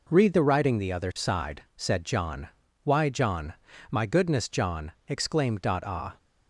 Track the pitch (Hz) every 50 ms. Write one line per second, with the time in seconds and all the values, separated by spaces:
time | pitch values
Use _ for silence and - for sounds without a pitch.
0 | _ - 156 180 220 208 170 185 147 147 139 143 147 139 120 107 98 92 90 87
1 | 95 90 - - - - 98 87 71 73 73 - - _ _ - - - 107 90
2 | 87 - 127 104 85 80 71 65 71 - _ _ _ _ _ _ _ 147 139 151
3 | 156 147 127 - 131 107 92 82 76 73 - _ _ - - - - - - 110
4 | 113 101 - 175 196 170 156 123 - - - - 107 92 85 80 76 78 - _
5 | _ - 143 - - - - 156 139 123 110 95 - 120 95 92 - 101 90 80
6 | - 107 - _ _ _ _ _ _